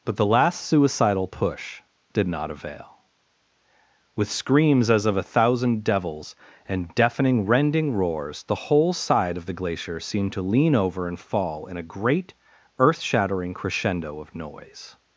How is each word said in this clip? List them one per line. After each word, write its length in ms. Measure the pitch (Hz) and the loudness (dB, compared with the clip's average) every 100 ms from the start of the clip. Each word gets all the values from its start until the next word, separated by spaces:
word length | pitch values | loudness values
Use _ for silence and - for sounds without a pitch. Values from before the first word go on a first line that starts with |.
But 120 | - | -4
the 100 | 98 | 0
last 360 | 104 117 156 - | 2 4 2 0
suicidal 640 | - 156 139 - 110 98 | 2 4 4 4 2 2
push 560 | 92 - 95 71 - - _ _ _ | -2 -2 -4 -4 -14 -16 _ _ _
did 120 | 113 | -2
not 260 | 92 82 78 | -2 -2 -6
avail. 480 | 76 78 73 - _ _ _ _ _ _ _ _ _ _ _ _ | -8 -12 -14 -18 _ _ _ _ _ _ _ _ _ _ _ _
With 160 | - 104 | -4 -4
screams 580 | - - 139 156 135 113 | -4 2 4 6 4 4
as 160 | 110 | 4
of 120 | 107 95 | 2 0
a 100 | 92 | 0
thousand 560 | 123 117 123 123 113 | 2 4 2 0 0
devils 540 | 107 98 90 78 76 - - - - | 0 -2 -2 -8 -14 -20 -20 -20 -6
and 240 | 95 85 | -4 -4
deafening 500 | - 117 - 135 123 | 2 2 2 2 2
rending 480 | 98 123 147 160 156 | 2 2 2 0 -2
roars, 500 | 107 90 78 73 - | 0 -2 -2 -6 -12
the 260 | - 101 - | -6 -6 2
whole 240 | 147 170 | 2 2
side 460 | 175 - 123 90 87 | -2 0 2 2 -4
of 80 | 85 | -6
the 80 | |
Glacier 460 | 87 90 82 - 82 | -6 -4 -6 -8 -10
seemed 320 | - 107 98 | -4 -2 -2
to 80 | 98 | -2
lean 340 | 92 117 160 127 | 0 2 4 4
over 320 | 95 90 87 | 2 -2 -6
and 100 | 87 | -6
fall 480 | - 107 90 76 80 | -4 -4 -2 -6 -10
in 120 | 87 | -10
a 120 | 82 | -10
great 440 | 98 113 165 180 _ _ _ _ - | -4 0 0 -4 _ _ _ _ 2
earth 220 | 131 160 | 2 4
shattering 540 | - 120 95 95 90 | 0 0 2 -2 -4
crescendo 680 | 90 92 - 104 87 78 76 | -4 -6 -2 -2 -2 -4 -10
of 160 | 78 82 | -12 -12
noise. 600 | 76 71 78 - - _ _ | -12 -12 -20 -20 -20 _ _